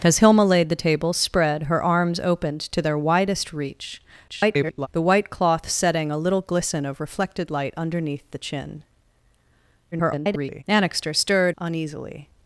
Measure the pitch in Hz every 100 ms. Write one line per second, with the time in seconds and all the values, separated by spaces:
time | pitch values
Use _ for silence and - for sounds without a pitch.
0 | 170 165 220 214 202 180 160 170 165 151
1 | 165 175 - 185 156 151 147 165 175 170
2 | 175 170 - 175 156 151 - - 156 151
3 | 151 175 196 190 - 151 139 - - -
4 | _ - _ - 208 147 147 - 135 165
5 | 165 196 202 - 175 160 - - 175 165
6 | 151 151 170 190 180 175 - 156 139 131
7 | 151 - 190 - 165 147 139 - 165 170
8 | 156 143 _ - - 143 135 151 - _
9 | _ _ _ _ _ _ _ _ _ 165
10 | 165 147 156 196 139 - - 208 180 -
11 | 160 151 - 196 180 170 170 165 156 151
12 | - - 147 _